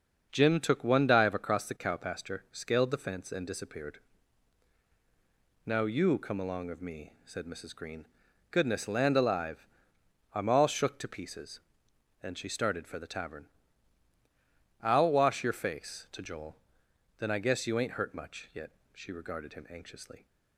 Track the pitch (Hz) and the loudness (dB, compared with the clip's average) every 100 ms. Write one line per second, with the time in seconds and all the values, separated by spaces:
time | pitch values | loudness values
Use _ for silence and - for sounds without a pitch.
0 | _ _ _ - 147 165 - 135 117 131 | _ _ _ 4 6 6 2 0 4 4
1 | 135 117 107 98 - 104 - - 101 87 | 8 8 6 2 0 -2 -2 -6 -4 -4
2 | 92 87 - 95 _ - - 117 127 139 | -6 -8 -8 -10 _ -14 0 2 2 0
3 | - 92 - 95 90 90 - - 73 - | -6 -8 -6 -8 -6 -8 -8 -10 -12 -14
4 | _ _ _ _ _ _ _ _ _ _ | _ _ _ _ _ _ _ _ _ _
5 | _ _ _ _ _ _ - 110 110 120 | _ _ _ _ _ _ -2 0 2 2
6 | 185 131 - 98 92 92 87 82 90 78 | 4 2 0 -4 -2 -4 -6 -8 -8 -10
7 | 76 _ - 95 82 82 82 - 80 80 | -14 _ -12 -10 -10 -12 -14 -12 -12 -12
8 | 78 _ _ _ _ 175 139 101 - 107 | -16 _ _ _ _ 0 2 0 0 2
9 | 139 135 123 90 82 76 _ _ _ _ | 4 4 4 2 -2 -10 _ _ _ _
10 | _ _ _ 107 101 127 147 - 135 - | _ _ _ -4 4 6 4 2 -2 -2
11 | - - 87 - 76 - _ _ _ _ | -12 -10 -12 -12 -14 -18 _ _ _ _
12 | _ _ 95 90 98 - 113 87 78 85 | _ _ -10 -8 -8 -2 -2 -2 -8 -12
13 | 82 98 82 76 73 _ _ _ _ _ | -8 -8 -8 -10 -18 _ _ _ _ _
14 | _ _ _ _ _ _ _ _ 113 127 | _ _ _ _ _ _ _ _ 4 6
15 | 165 143 139 - 123 - 101 76 - - | 6 6 4 2 -4 -2 -4 -6 -12 -16
16 | - - - 82 78 - _ _ _ _ | -14 -14 -10 -10 -12 -16 _ _ _ _
17 | _ _ 107 104 110 123 - 113 120 - | _ _ -2 0 0 0 0 -2 -2 -4
18 | - 85 76 - - - 78 _ _ - | -6 -6 -12 -16 -14 -14 -14 _ _ -18
19 | - 85 82 82 73 - 76 85 - - | -12 -10 -8 -8 -8 -14 -14 -16 -16 -18
20 | - - _ _ _ | -18 -20 _ _ _